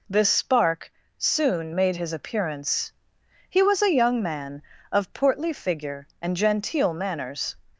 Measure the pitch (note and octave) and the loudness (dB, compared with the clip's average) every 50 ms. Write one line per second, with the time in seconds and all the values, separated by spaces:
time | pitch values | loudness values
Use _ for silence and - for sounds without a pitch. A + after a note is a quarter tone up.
0 | _ - F#3+ G#3 G#3 G#3 - - - _ C4+ A#3+ F#3+ E3 E3 _ - - _ _ | _ 0 2 2 2 2 0 -2 0 _ 2 4 4 4 2 _ -8 -20 _ _
1 | _ _ _ _ - - - - D#4 C4 F#3+ E3 D#3+ D#3+ D#3+ F3+ F#3+ F#3 F3+ F3 | _ _ _ _ -4 -2 0 2 2 2 2 0 -2 -2 0 2 2 2 2 -2
2 | F3 D#3+ D#3+ D3+ - - - A3 F#3 D#3 D3 C#3+ C#3+ - - - - - _ _ | -4 -4 -6 -8 -8 -4 -2 -2 -2 -2 -4 -6 -4 -4 -4 -4 -4 -8 _ _
3 | _ _ _ _ _ _ _ _ _ _ - F#4 G4 G4 G4+ F#4 G#4 G4+ E4 B3+ | _ _ _ _ _ _ _ _ _ _ 2 4 4 4 4 2 2 2 4 4
4 | A#3 A#3+ B3 A#3 G#3 E3+ D#3 D3 C#3 C#3 C#3+ D3 - _ - - - _ - G3+ | 4 2 2 0 -2 -2 -4 -4 -6 -8 -10 -12 -14 _ -20 -20 -14 _ -2 -2
5 | G3 _ _ - C#4 C#4 B3 - D4+ E4+ D4+ - - F#3+ E3 D3+ D3 C#3+ C#3+ C#3 | -2 _ _ 2 2 2 2 2 -2 -4 -4 -4 -4 -4 -4 -2 -4 -8 -8 -8
6 | C#3+ _ _ _ - F3 F3+ E3+ G#3 G#3+ G#3 G#3+ G#3 - - D#4 A3+ F3+ D#3+ E3 | -12 _ _ _ -4 -4 0 2 2 2 2 0 -4 -2 0 0 0 0 0 -2
7 | F#3+ G3 E3+ D3+ C3 B2+ C#3+ - - - - - _ - _ | -4 -4 -4 -4 -6 -6 -6 -6 -8 -8 -8 -14 _ -20 _